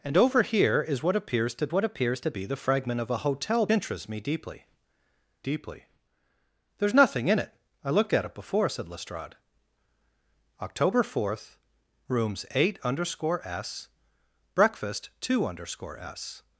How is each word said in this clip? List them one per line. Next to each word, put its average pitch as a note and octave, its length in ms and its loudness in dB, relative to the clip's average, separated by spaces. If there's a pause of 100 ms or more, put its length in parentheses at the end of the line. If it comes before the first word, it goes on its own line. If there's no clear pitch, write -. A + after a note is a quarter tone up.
"And C#3 140 2
over B3 240 6
here D3+ 400 4
is C3 220 -2
what F3 120 2
appears A#2+ 400 0
to D3+ 180 -2
what G3 120 2
appears B2+ 360 -2
to D#3 120 -2
be G2 160 -6
the B2+ 100 -4
fragment B2 440 0
of A#2 100 -6
a A#2+ 80 0
hotel E3 520 0
interests C#3+ 360 0
me G#2+ 140 -6
deeply - 460 -8 (720)
deeply." - 480 -8 (880)
"There's G#3 180 2
nothing C#3+ 320 6
in G3+ 100 4
it. - 160 -4 (300)
I C3+ 80 -2
looked G#3 220 2
at G#2+ 120 2
it - 80 -12
before," F#3 360 0
said F2 180 -6
Lestrade. E2 480 -10 (1200)
"'October F#3+ 440 2
fourth, - 540 -4 (500)
rooms A2+ 440 0
eight E3+ 300 2
underscore D#3+ 640 -4
s., - 440 -8 (640)
breakfast F3 560 2 (100)
two A#3 260 0
underscore F2 520 -8
s. - 440 -12 (180)